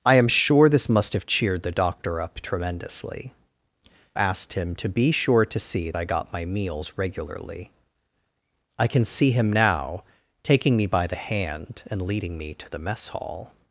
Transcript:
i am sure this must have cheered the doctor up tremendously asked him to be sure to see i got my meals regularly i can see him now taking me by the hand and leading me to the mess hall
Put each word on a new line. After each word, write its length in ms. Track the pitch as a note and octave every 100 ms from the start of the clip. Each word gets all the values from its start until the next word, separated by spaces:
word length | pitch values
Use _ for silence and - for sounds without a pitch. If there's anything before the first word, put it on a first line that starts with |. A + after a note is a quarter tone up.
i 120 | B2+
am 120 | C3 A#2+
sure 400 | - - D3 D3+
this 220 | D3 -
must 240 | A2 -
have 140 | G2+ -
cheered 340 | - G#2+ F2+
the 100 | F2
doctor 480 | F2 F2+ - F2+ E2
up 220 | E2 -
tremendously 920 | - F2+ F2 F2 - - - - B2+ _ _ _ _ _ _ _ _ -
asked 380 | G2 F#2+ -
him 200 | - F2
to 140 | F2 A2
be 240 | G#2+ C3+
sure 320 | D#3 - A#2
to 160 | A2 G#2+
see 320 | - F#2+ E2 E2+
i 80 |
got 280 | F2 E2+ -
my 120 | F2
meals 480 | E2+ G2+ F#2 D2+ D#2 -
regularly 720 | F#2+ F#2+ D2+ - - F2 F#2 _ _ _ _ _ _ _ _ _ _ -
i 80 | A#2
can 200 | B2+ A2+
see 240 | - C#3
him 200 | A#2+ G#2+
now 520 | G#2+ A2 D#2+ C2+ E2+ _ _ _ _
taking 340 | - C#3 C#3+ A#2
me 80 |
by 220 | G2+ F#2 E2+
the 100 | -
hand 680 | - G#2+ E2+ D#2 - - -
and 120 | G2+
leading 340 | F#2 G#2 F2+ E2
me 160 | D2+
to 140 | D#2 -
the 80 | D#2
mess 300 | E2 G#2+ -
hall 480 | - - E2 - _ _